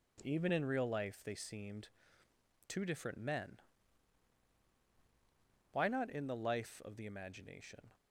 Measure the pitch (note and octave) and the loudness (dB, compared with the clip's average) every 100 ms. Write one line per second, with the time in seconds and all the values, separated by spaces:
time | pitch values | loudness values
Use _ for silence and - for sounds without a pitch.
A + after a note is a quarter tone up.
0 | _ - B2+ D#3 F3+ E3+ C3+ C3+ B2 A2 | _ -8 0 2 4 4 4 4 4 4
1 | G2+ - - G2+ - G#2+ G2+ G#2 - _ | 2 -2 -6 -6 -6 -6 -6 -6 -10 _
2 | - - - _ _ _ - - F#3+ D#3 | -20 -20 -20 _ _ _ -4 -2 0 0
3 | A#2+ G#2 A#2+ D3 G2 - - _ _ _ | -2 -2 0 0 -2 -10 -20 _ _ _
4 | _ _ _ _ _ _ _ _ _ _ | _ _ _ _ _ _ _ _ _ _
5 | _ _ _ _ _ _ _ C3 F#3 B3+ | _ _ _ _ _ _ _ 2 4 4
6 | A#3+ D3 C#3 A#2+ A2+ A#2+ A2 - - G#2+ | 0 -2 -2 0 2 2 0 -10 -10 -8
7 | G#2+ G2+ F#2+ G2+ G2 F#2 - - A2 - | -6 -6 -8 -8 -12 -12 -12 -14 -18 -20
8 | _ | _